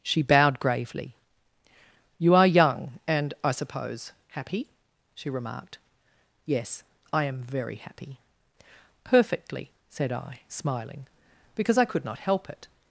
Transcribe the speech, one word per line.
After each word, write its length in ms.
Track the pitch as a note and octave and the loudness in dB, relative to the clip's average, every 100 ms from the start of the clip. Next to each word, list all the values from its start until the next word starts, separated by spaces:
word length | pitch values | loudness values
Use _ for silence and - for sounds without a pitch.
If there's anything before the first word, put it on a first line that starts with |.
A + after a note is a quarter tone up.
She 200 | - D#3+ | -2 -2
bowed 380 | C#3+ C#3+ C#3+ C3 | 6 6 6 4
gravely. 540 | C3+ A#2+ A#2+ - - - _ _ _ _ _ _ _ _ _ _ | -2 -2 -4 -10 -12 -18 _ _ _ _ _ _ _ _ _ _
"You 180 | E3+ | 6
are 120 | F3+ F#3+ | 8 8
young, 520 | E3+ D#3 B2 C3 A#2+ - | 6 6 2 -10 -10 -4
and, 260 | D#3 D3 - | -2 -2 -4
I 80 | D3 | -4
suppose, 600 | B2 C#3 - A#2 A#2 - _ _ | -4 -6 -8 -8 -10 -14 _ _
happy?" 400 | - C3 G3+ D4 _ _ _ _ | -14 -8 -8 -8 _ _ _ _
she 160 | - D3 | -12 -8
remarked. 480 | C3 A#2 A#2 - - _ _ _ _ _ _ | -8 -8 -12 -16 -20 _ _ _ _ _ _
"Yes, 380 | - D#3+ A2+ - _ _ _ | -4 -4 -4 -14 _ _ _
I 120 | D#3 | -4
am 180 | C#3+ C3 | -2 -6
very 320 | B2 C3+ A2+ | -6 -6 -6
happy 440 | - - - - C3 _ _ _ _ - - _ _ | -10 -16 -16 -16 -16 _ _ _ _ -20 -20 _ _
perfectly," 680 | - B3+ A3 - - C3+ C3+ _ _ | 4 4 4 -4 -6 -12 -12 _ _
said 220 | - C3+ | -6 -4
I, 300 | B2 - B2 _ | -4 -10 -18 _
smiling, 600 | - D3 B2+ A2+ - C3+ _ _ _ _ | -8 -6 -6 -8 -14 -18 _ _ _ _
because 220 | - G#3 A3+ | -4 2 2
I 80 | |
could 200 | A#3+ D#3+ | 2 0
not 140 | B2+ - | -6 -8
help 300 | - F#3+ - | -2 -2 -4
it. 180 | - - _ _ | -20 -20 _ _